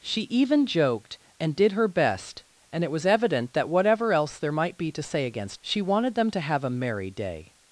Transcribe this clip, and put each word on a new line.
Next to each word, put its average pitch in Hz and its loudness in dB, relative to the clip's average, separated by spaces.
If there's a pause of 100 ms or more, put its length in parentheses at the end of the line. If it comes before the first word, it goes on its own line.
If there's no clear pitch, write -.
She - -4
even 269 2
joked 135 0 (200)
and 160 -2
did 196 4
her 220 2
best, 143 0 (300)
and 165 0
it 147 -2
was 156 -4
evident 185 2
that 131 0
whatever 214 2
else 151 0
there 151 -2
might 156 -2
be 160 -4
to 156 -8
say 143 -2
against 110 -8
she - -4
wanted 208 0
them 226 0
to 190 -2
have 143 -2
a 127 -2
merry 113 -4
day. 90 -8 (200)